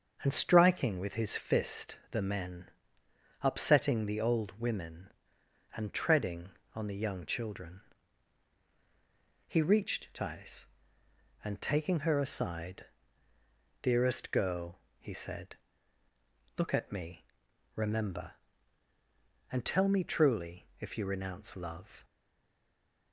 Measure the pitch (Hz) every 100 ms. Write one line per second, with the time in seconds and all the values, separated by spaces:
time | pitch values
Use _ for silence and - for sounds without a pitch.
0 | _ _ 143 - - 175 180 - 120 92
1 | 98 - 110 - - 117 - - - -
2 | - 113 98 101 92 90 90 _ _ _
3 | _ _ _ _ 135 - - 143 - 117
4 | 104 107 113 120 101 98 120 107 82 82
5 | 92 _ _ _ _ _ _ - 107 -
6 | - 156 104 85 90 - _ 110 104 98
7 | 104 92 85 - 113 98 87 92 - _
8 | _ _ _ _ _ _ _ _ _ _
9 | _ _ _ _ _ 165 156 214 - -
10 | - - 90 82 - - - _ _ _
11 | _ _ _ _ 107 101 - 151 - 170
12 | 156 147 139 - 101 85 87 98 - _
13 | _ _ _ _ _ _ _ _ 131 120
14 | 127 - - 120 95 87 87 90 _ _
15 | - 95 - 90 90 - _ _ _ _
16 | _ _ _ _ _ - 170 120 - 98
17 | 85 90 _ _ _ _ _ - 107 110
18 | 104 87 87 - _ _ _ _ _ _
19 | _ _ _ _ _ 131 - 185 196 196
20 | 180 - 147 107 85 90 - - 104 -
21 | 98 95 95 90 - 92 87 85 98 -
22 | - _ _ _ _ _ _ _ _ _
23 | _